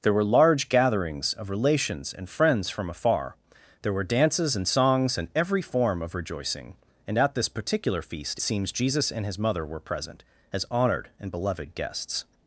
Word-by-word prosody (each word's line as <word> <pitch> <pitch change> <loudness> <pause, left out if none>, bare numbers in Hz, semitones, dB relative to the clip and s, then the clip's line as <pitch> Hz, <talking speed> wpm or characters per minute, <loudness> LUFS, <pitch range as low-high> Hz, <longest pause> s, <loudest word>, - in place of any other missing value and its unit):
There 105 - +4
were 105 +1 +3
large 140 +7 +6
gatherings 100 - +2
of 105 -3 -10
relations 115 - +1
and 95 -1 -11
friends 115 - +3
from 100 -2 -5
afar; 85 -1 0 0.5
there 105 - -1
were 100 +4 -1
dances 155 0 +3
and 95 -3 -3
songs, 130 0 +4
and 85 -1 -4
every 190 +5 +2
form 120 - 0
of 85 +2 -7
rejoicing; 80 -7 -5 0.3
and - - -1
at - - +3
this - - +2
particular - - -2
feast 75 -5 -7
seems 100 -4 -1
Jesus 135 +4 +1
and 110 -3 -5
his 100 -1 -6
mother 105 -7 -1
were 80 +1 -9
present - - -8 0.3
as 95 -1 -2
honored 125 0 +1
and 100 -2 -8
beloved 90 +1 -5
guests. - - -4
105 Hz, 180 wpm, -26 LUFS, 90-130 Hz, 0.5 s, large